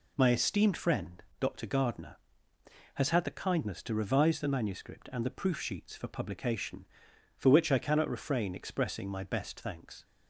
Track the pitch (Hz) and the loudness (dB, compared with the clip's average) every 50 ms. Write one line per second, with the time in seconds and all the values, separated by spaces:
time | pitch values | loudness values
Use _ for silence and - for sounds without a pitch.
0 | _ _ _ - 135 123 123 110 - - - 208 208 214 165 - - 175 151 101 | _ _ _ 4 4 4 6 2 0 0 2 4 4 4 2 2 0 0 0 0
1 | 87 85 90 - - - - _ 131 131 - - - 101 - 135 139 120 113 - | -2 -6 -12 -18 -20 -20 -6 _ -2 -2 -2 -4 -6 -2 0 2 2 0 -2 -4
2 | 80 80 - _ _ _ _ _ _ _ _ _ _ - - - - - _ - | -10 -12 -14 _ _ _ _ _ _ _ _ _ _ -20 -20 -20 -20 -14 _ -2
3 | 139 - - 175 165 - - - - 190 180 165 113 104 90 - - - 107 107 | 0 2 2 2 2 0 -8 -4 -2 0 0 0 0 -2 -6 -6 -4 -2 -2 0
4 | 107 98 131 135 151 165 156 - - 147 139 131 113 101 92 - - - - - | 0 2 4 4 6 4 2 2 0 -2 0 0 0 -2 -4 -6 -10 -14 -14 -14
5 | - - - 123 117 127 - - - 190 170 - - - - - - - - - | -12 -6 -4 -2 -2 -2 -4 -2 -2 -2 -2 -2 -4 -6 -6 -8 -8 -14 -10 -10
6 | - 117 - - 98 98 98 - - 123 117 110 - - - - 92 _ _ - | -10 -8 -6 -6 -6 -6 -6 -4 -2 -2 -2 -2 -4 -8 -10 -12 -14 _ _ -20
7 | - - _ _ _ _ _ _ - 135 131 170 - - 139 123 - - 151 151 | -20 -20 _ _ _ _ _ _ 6 8 8 8 6 4 0 2 2 2 2 2
8 | 156 - 127 - - - 143 123 107 95 90 - - - - - 127 - - - | 2 0 -4 -8 -4 -2 -2 -2 0 -2 -4 -6 -10 -8 -4 -2 -2 -2 -4 -6
9 | 101 98 98 95 98 - - 104 92 - - - - 110 87 82 - - - - | -6 -4 -4 -6 -4 -4 -4 -4 -4 -6 -12 -10 -8 -8 -8 -8 -14 -20 -20 -20
10 | _ _ _ _ _ | _ _ _ _ _